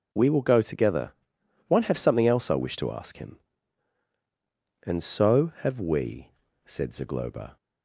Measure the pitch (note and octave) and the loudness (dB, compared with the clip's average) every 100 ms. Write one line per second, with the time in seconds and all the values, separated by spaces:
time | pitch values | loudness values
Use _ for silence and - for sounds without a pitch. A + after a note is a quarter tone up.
0 | _ G2+ C3 D3+ B2+ A#2+ G#2+ - G#2+ D#2+ | _ 2 2 4 4 4 4 0 2 2
1 | A#1 _ _ _ _ _ _ F#3+ A3+ E3+ | -6 _ _ _ _ _ _ 0 2 2
2 | D#3+ A#2 A#2 A#2+ - C#2 B1+ - A#1 A1 | 2 4 4 2 0 -2 -2 -4 -6 -6
3 | - - A1 - _ _ _ _ _ _ | -12 -12 -16 -16 _ _ _ _ _ _
4 | _ _ _ _ _ _ _ _ - F2 | _ _ _ _ _ _ _ _ -6 -4
5 | - - G#2+ B2+ E3 - C#3+ B2+ E2+ D2+ | -4 0 2 2 0 -6 -8 -6 -4 -2
6 | A#1+ A#1+ - _ _ _ - - C2 - | -4 -10 -18 _ _ _ -14 -8 -8 -8
7 | C2+ B1+ A#1+ A1+ - _ _ _ | -8 -6 -8 -10 -16 _ _ _